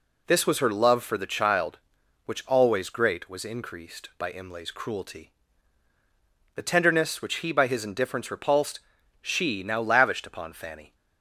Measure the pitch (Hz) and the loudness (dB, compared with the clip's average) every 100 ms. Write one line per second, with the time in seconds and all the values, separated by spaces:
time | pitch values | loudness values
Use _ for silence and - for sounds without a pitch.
0 | _ _ - 170 - 156 123 104 120 123 | _ _ 0 2 2 2 0 4 4 4
1 | - 104 95 - 107 98 78 - _ _ | 0 -6 -4 0 2 2 0 -8 _ _
2 | _ _ - 113 - 131 127 101 90 - | _ _ -10 -10 2 6 6 4 -2 0
3 | 117 87 - 92 107 120 - 85 82 - | 2 0 -8 -12 -10 -10 -10 -14 -14 -18
4 | - _ 90 92 92 87 82 - - 101 | -20 _ -8 -8 -12 -12 -14 -10 -8 -8
5 | 90 85 78 _ _ _ _ _ _ _ | -8 -16 -20 _ _ _ _ _ _ _
6 | _ _ _ _ _ - - 175 170 160 | _ _ _ _ _ -12 0 4 4 2
7 | 156 - 107 - 165 147 127 127 107 95 | 0 -4 -6 -6 -2 0 0 0 -4 -4
8 | 127 127 - 101 - 143 143 - _ _ | -2 -4 -8 -6 2 2 2 -8 _ _
9 | _ _ - - 175 98 95 110 110 120 | _ _ -6 -2 -2 -4 -4 -4 4 6
10 | 127 90 - - 82 85 82 78 76 _ | 6 2 -6 -12 -12 -12 -14 -14 -18 _
11 | _ _ | _ _